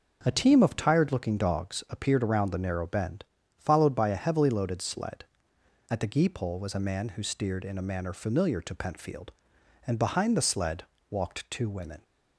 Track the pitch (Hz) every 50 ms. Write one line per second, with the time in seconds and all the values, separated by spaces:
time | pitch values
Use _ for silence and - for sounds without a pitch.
0 | _ _ _ _ - 127 - - - 254 294 269 202 - - - - 156 160 165
1 | 156 139 135 123 - 113 107 104 107 90 82 80 92 - - - - _ - -
2 | - 139 139 131 120 104 110 104 101 98 92 90 92 92 87 85 85 82 - 104
3 | 92 85 - 104 - _ _ _ _ _ _ _ - - 151 156 156 147 131 123
4 | 110 104 98 92 - 165 160 156 147 139 117 104 98 92 92 92 - - - -
5 | - - - _ - _ _ _ _ _ _ _ _ _ _ _ _ _ 120 113
6 | - 101 - 139 170 196 - - 92 87 87 92 101 98 - 98 98 98 95 95
7 | 104 117 92 - 101 - - - 107 95 92 92 92 98 98 95 92 98 95 92
8 | 90 92 87 - - 117 113 156 196 175 117 85 - - 95 - - 95 82 -
9 | - - - - - - _ _ _ _ _ _ _ _ _ _ _ - 120 110
10 | 117 104 - 175 202 226 233 160 - - - 101 87 80 80 87 - _ _ _
11 | _ _ 107 98 90 - - - - _ - - 123 107 98 95 87 78 78 76
12 | _ _ _ _ _ _ _